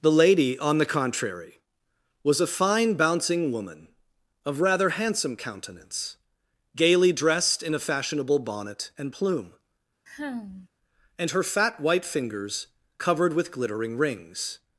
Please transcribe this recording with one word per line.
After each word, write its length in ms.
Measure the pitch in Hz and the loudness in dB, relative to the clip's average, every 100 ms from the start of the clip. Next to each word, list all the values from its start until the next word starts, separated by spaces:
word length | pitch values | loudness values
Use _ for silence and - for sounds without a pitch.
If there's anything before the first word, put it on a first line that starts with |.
The 100 | 156 | 6
lady, 460 | 156 170 190 131 127 | 6 8 6 4 0
on 220 | 147 151 | 0 2
the 60 | 151 | 2
contrary, 720 | 151 127 - 113 87 82 _ _ _ _ _ _ _ | 0 0 -2 -6 -8 -14 _ _ _ _ _ _ _
was 180 | 143 147 | 2 2
a 60 | 165 | 0
fine 480 | - 190 214 226 | 2 2 2 2
bouncing 560 | 170 160 170 - 175 156 | 2 2 2 0 0 0
woman, 380 | 117 95 78 80 _ _ _ _ _ 143 | -4 -8 -14 -20 _ _ _ _ _ -8
of 120 | 143 | 0
rather 380 | 185 185 190 175 | 0 2 0 0
handsome 380 | 220 - 147 | -2 -2 -4
countenance, 840 | 113 123 98 - 90 - - - - _ _ _ _ _ | -6 -10 -10 -14 -16 -12 -10 -10 -14 _ _ _ _ _
gaily 380 | - 165 180 180 | 2 4 6 6
dressed 480 | 147 156 165 - - | 4 2 2 0 -2
in 140 | 165 | -2
a 40 | 151 | -4
fashionable 600 | - 139 131 147 135 143 | -2 -4 -2 -4 0 0
bonnet 500 | 117 104 101 101 - - | 0 -8 -8 -10 -12 -8
and 160 | 139 | -10
plume, 440 | - 196 165 87 _ _ _ _ _ - - 294 240 208 190 185 _ _ _ _ - | -2 -2 -2 -6 _ _ _ _ _ -20 -12 -10 -8 -12 -16 -18 _ _ _ _ -6
and 140 | 165 | -2
her 120 | 185 | -2
fat 380 | 175 208 220 226 | -2 0 0 0
white 240 | 151 180 | 0 0
fingers 600 | - 156 120 104 101 - - _ _ _ | 0 -4 -4 -6 -6 -8 -12 _ _ _
covered 340 | - 165 175 | -2 2 2
with 180 | 160 165 | 0 -2
glittering 460 | 127 120 107 113 117 | -4 -4 -4 -4 -2
rings. 600 | 147 104 82 92 - - _ | -2 -2 -12 -10 -10 -12 _